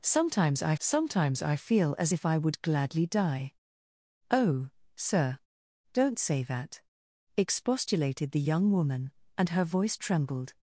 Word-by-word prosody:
Sometimes 205 - +3
I 155 - +2
sometimes 185 - +1
I 150 - +1
feel 165 -2 +1
as 175 +1 +3
if 175 -3 -2
I 160 -1 +3
would 155 -1 -1
gladly 155 +1 0
die." 155 -8 -1 0.8
"Oh, 160 - +2 0.3
sir! 140 -9 0 0.5
don't 255 -1 +2
say 140 -5 +1
that!" 125 +3 -7 0.5
expostulated 185 - 0
the 150 - 0
young 160 +8 +2
woman, 135 -8 0 0.3
and 185 -2 +2
her 185 +2 +1
voice 185 +5 0
trembled. 140 -8 -2
160 Hz, 135 wpm, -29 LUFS, 140-200 Hz, 0.8 s, Sometimes